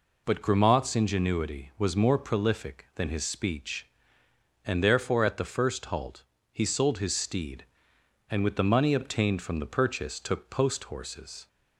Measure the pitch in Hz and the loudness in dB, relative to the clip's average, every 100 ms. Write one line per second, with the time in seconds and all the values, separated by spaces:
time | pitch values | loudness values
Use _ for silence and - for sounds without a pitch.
0 | _ _ - 107 - 101 107 127 131 120 | _ _ -4 -2 2 6 6 6 4 0
1 | 104 95 90 87 78 69 69 - 101 90 | 2 2 2 0 -2 -8 -12 -2 0 4
2 | 113 139 - 107 107 107 71 - - - | 4 2 0 0 0 0 -6 -14 -18 -6
3 | 80 76 - - 101 76 - - - _ | -4 -2 -4 -4 -4 -4 -8 -12 -12 _
4 | _ _ _ _ _ _ - 90 101 123 | _ _ _ _ _ _ -2 4 6 4
5 | - 120 107 - - - 127 - - 80 | 4 2 2 0 -6 -2 -2 -2 -6 -6
6 | 64 - _ _ _ - 107 - 139 101 | -6 -14 _ _ _ -4 -2 0 0 0
7 | 95 - - 95 73 67 - _ _ _ | -4 -4 -4 -6 -6 -12 -18 _ _ _
8 | _ _ _ 104 101 - 98 120 147 139 | _ _ _ -2 0 0 2 2 2 0
9 | - - 104 95 - 82 69 - 131 - | -2 0 2 0 -2 -6 -2 0 0 -2
10 | 69 - - 92 - - 131 - - 65 | -8 -10 -6 -6 -4 0 0 -2 -10 -12
11 | 64 - - - - _ _ | -12 -14 -14 -16 -18 _ _